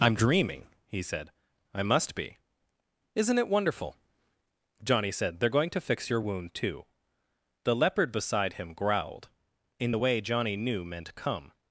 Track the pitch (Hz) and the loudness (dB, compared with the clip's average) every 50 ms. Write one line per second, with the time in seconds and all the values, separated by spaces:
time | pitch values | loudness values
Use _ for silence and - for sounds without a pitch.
0 | 117 117 110 101 113 120 156 196 170 - 76 65 - - _ _ _ _ - 95 | 6 6 6 6 4 6 6 4 4 2 -2 -10 -14 -20 _ _ _ _ -6 -6
1 | 90 - - 78 76 - _ _ _ _ _ _ _ _ - 98 98 101 123 156 | -4 -4 -6 -6 -6 -10 _ _ _ _ _ _ _ _ -4 -2 2 2 2 2
2 | - - - - 73 50 - _ _ _ _ _ _ _ _ _ _ _ _ _ | 2 -2 -6 -8 -8 -8 -12 _ _ _ _ _ _ _ _ _ _ _ _ _
3 | _ _ _ - 220 220 247 240 240 - 196 208 202 175 - - - 73 - _ | _ _ _ -2 2 2 2 2 2 2 2 2 2 0 -2 -2 -8 -10 -10 _
4 | _ _ _ _ _ _ _ _ _ _ _ _ _ _ _ _ 113 117 127 110 | _ _ _ _ _ _ _ _ _ _ _ _ _ _ _ _ 0 2 2 2
5 | 104 98 95 - 110 90 85 87 120 117 120 143 151 170 - - - - 120 - | 2 -2 -2 -2 -2 -2 0 0 0 2 4 2 0 0 -4 -6 -2 -2 -2 -2
6 | - - 123 117 107 104 98 92 87 85 _ - - 101 80 67 - _ _ _ | 0 -2 -2 0 0 -2 -4 -4 -6 -8 _ -4 -4 -4 -4 -6 -14 _ _ _
7 | _ _ _ _ _ _ _ _ _ _ _ _ _ 123 117 117 151 180 - - | _ _ _ _ _ _ _ _ _ _ _ _ _ 0 2 2 2 2 2 0
8 | 175 127 113 110 - - - 104 98 92 - - 90 85 82 - 101 104 104 98 | -2 0 -2 -4 -2 0 0 0 0 0 -2 -6 -10 -12 -6 -2 0 2 2 2
9 | 80 - - - - - _ _ _ _ _ _ _ _ _ _ 123 120 117 110 | 0 -4 -10 -14 -16 -20 _ _ _ _ _ _ _ _ _ _ -2 0 0 2
10 | 123 127 123 113 101 107 117 120 120 110 101 101 113 127 117 95 87 87 87 85 | 2 2 0 0 0 0 -2 0 0 -2 -2 -2 -2 -2 -2 -4 -4 -6 -10 -10
11 | 82 - - - - 143 117 85 69 71 _ _ _ _ | -12 -12 -14 -6 -4 -4 -4 -4 -8 -14 _ _ _ _